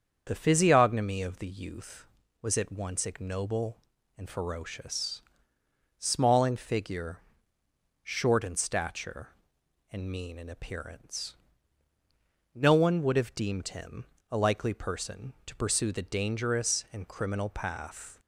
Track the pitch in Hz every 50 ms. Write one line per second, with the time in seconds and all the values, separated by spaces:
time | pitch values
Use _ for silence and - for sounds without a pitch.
0 | _ _ _ _ _ - 117 - - 156 156 160 185 175 151 127 123 113 113 113
1 | 104 98 98 95 92 90 92 - 104 92 95 98 95 85 82 85 - - - -
2 | - _ _ _ _ _ _ _ - 113 - 110 98 - 98 98 98 92 92 -
3 | - 92 - - 95 92 92 95 101 104 113 113 113 113 117 _ _ _ _ _
4 | _ _ _ - 98 - - 98 90 87 85 85 80 - - - - - - -
5 | - - - - _ _ _ _ _ _ _ _ _ _ _ _ _ _ _ _
6 | - - - - 131 120 123 127 127 127 123 - - - 123 110 107 - 95 87
7 | 85 82 87 - _ _ _ _ _ _ _ _ _ _ _ _ _ _ _ _
8 | _ - - - - 123 117 113 107 92 87 - - - - 95 85 85 - -
9 | - - - - - - _ _ _ _ _ _ _ _ _ _ _ _ - 98
10 | 92 95 92 92 90 85 82 85 85 85 85 - - - 98 82 - - - -
11 | - - - - - - - _ _ _ _ _ _ _ _ _ _ _ _ _
12 | _ _ _ _ _ _ _ _ _ _ _ 120 131 147 156 160 165 170 175 170
13 | 147 135 127 131 123 - _ - 110 101 98 95 90 - - 87 85 87 87 107
14 | 127 _ _ _ _ _ 120 107 104 107 104 - - 117 101 _ - 107 90 -
15 | - - 98 92 - 131 - - _ - - - 120 104 - - 123 107 98 101
16 | 90 - - 98 101 107 110 110 120 120 120 117 120 - - - - _ - 107
17 | 92 - - - 110 98 101 101 101 107 - - - 90 85 80 76 - - -
18 | - - - _ _